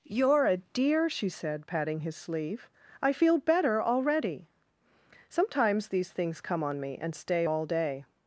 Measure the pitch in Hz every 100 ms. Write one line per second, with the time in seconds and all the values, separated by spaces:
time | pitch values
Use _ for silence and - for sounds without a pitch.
0 | - 214 262 294 247 185 - - 277 311
1 | 330 - 196 - 160 151 151 175 151 156
2 | 160 160 - 160 156 226 - _ - -
3 | 269 277 330 330 - 339 302 214 220 247
4 | 269 311 208 143 - _ _ _ _ _
5 | _ - _ - 415 277 220 214 202 185
6 | 180 - 170 160 - 170 147 143 139 -
7 | 165 160 - 170 165 156 160 165 160 135
8 | - _